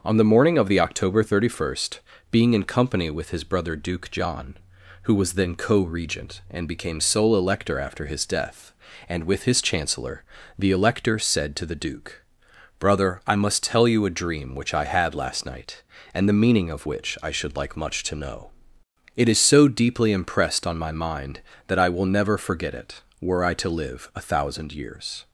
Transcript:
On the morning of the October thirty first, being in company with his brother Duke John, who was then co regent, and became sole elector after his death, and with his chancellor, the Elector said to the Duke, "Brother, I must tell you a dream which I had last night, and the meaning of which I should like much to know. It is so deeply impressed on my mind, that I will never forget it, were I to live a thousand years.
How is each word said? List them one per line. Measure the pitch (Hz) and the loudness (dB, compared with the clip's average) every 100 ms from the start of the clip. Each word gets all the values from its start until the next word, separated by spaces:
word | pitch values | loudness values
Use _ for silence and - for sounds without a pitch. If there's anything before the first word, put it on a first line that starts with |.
On | - 110 | 2 4
the | |
morning | 107 113 156 160 | 6 6 6 4
of | 98 | 4
the | 95 | 4
October | 82 - 95 107 | 2 0 2 2
thirty | 107 101 117 - | 2 2 2 -2
first, | 73 67 - - _ - _ | -4 -4 -8 -10 _ -20 _
being | 117 117 | 4 4
in | 110 | 2
company | 92 - 123 98 82 | 2 0 2 0 -2
with | 78 80 | -4 -6
his | 85 | -8
brother | - 92 82 | -2 -2 -2
Duke | 80 87 90 - | -6 -6 -6 -6
John, | - 87 82 67 - - - - - | -4 -4 -4 -12 -16 -20 -20 -20 -8
who | - | 0
was | 101 95 | 2 2
then | 92 90 | 0 -2
co | 85 - 104 | -2 2 2
regent, | 87 85 78 - - - - | 2 -4 -6 -8 -10 -16 -14
and | - 80 | -8 -8
became | 87 87 80 | -6 -6 -2
sole | - 110 110 | 0 4 4
elector | 107 92 98 - 69 | 4 2 -2 -2 -4
after | 69 - 73 | -6 -8 -8
his | 71 | -6
death, | - 90 - - - _ - - - | -4 -4 -4 -10 -20 _ -20 -20 -6
and | 87 | -6
with | 80 98 | -2 0
his | - 123 | 2 0
chancellor, | - 87 73 - 62 - _ - - - | 0 -2 -2 -4 -6 -10 _ -20 -20 0
the | 95 | 2
Elector | 95 107 - - 110 | 4 2 2 -2 -2
said | - - 73 | 0 0 -2
to | 73 82 | -6 -8
the | |
Duke, | 78 78 65 - - _ _ _ - - _ | -6 -6 -8 -16 -20 _ _ _ -20 -20 _
"Brother, | 98 98 95 90 - | 2 4 2 0 0
I | |
must | 104 101 - | 2 2 0
tell | - 117 117 | 0 4 4
you | 110 98 | 4 0
a | 85 | -2
dream | 87 78 65 | -4 -6 -8
which | 65 69 | -8 -4
I | 78 | -2
had | 73 87 85 | 0 0 0
last | 71 65 - | -2 -6 -6
night, | - 67 - - _ - - | -10 -12 -16 -20 _ -20 -8
and | - 101 | 0 2
the | 104 | 4
meaning | 117 113 85 | 4 4 0
of | 73 76 | -6 -6
which | - - - | -6 -6 -8
I | 80 | -6
should | 73 - 73 | -6 -6 -6
like | 71 - | -6 -6
much | 78 - | -6 -6
to | - 76 | -6 -8
know. | 69 - - - - _ _ _ _ - | -8 -10 -16 -20 -20 _ _ _ _ 0
It | 120 | 2
is | 107 | 4
so | - 143 143 | 6 8 8
deeply | - 120 120 113 | 4 0 2 0
impressed | 98 85 - 82 - 90 | 0 -2 0 0 0 -4
on | 85 | -4
my | 80 | -4
mind, | 80 82 78 69 73 - - - | -4 -4 -6 -8 -12 -18 -20 -2
that | 92 | 2
I | 90 | 2
will | 87 95 | 2 2
never | 101 104 104 | 2 2 0
forget | - 87 82 | -2 -4 -4
it, | 62 - - _ _ | -8 -14 -20 _ _
were | 92 90 | -2 2
I | 87 82 | 2 0
to | 92 | -2
live | 82 71 64 - - | -2 -4 -8 -12 -14
a | |
thousand | - 78 71 76 76 | -2 -2 -2 -6 -10
years. | 71 58 - - - - | -10 -12 -12 -14 -14 -16